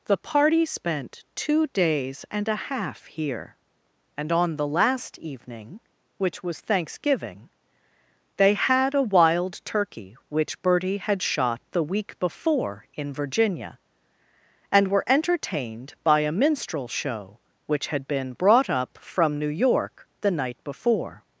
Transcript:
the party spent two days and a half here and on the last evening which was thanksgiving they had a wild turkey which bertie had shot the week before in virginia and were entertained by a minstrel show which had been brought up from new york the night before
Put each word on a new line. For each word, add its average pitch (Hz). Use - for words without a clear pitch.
the 196
party 311
spent -
two 311
days 151
and 208
a -
half 190
here 131
and 151
on 170
the 147
last 208
evening 127
which 185
was 175
thanksgiving 160
they 202
had 262
a 277
wild 175
turkey 117
which 151
bertie 185
had 196
shot 120
the 170
week 185
before 170
in 143
virginia 143
and 196
were 196
entertained 143
by 151
a 151
minstrel 180
show 107
which 147
had 139
been 135
brought 214
up 131
from 151
new 151
york 165
the 202
night 135
before 135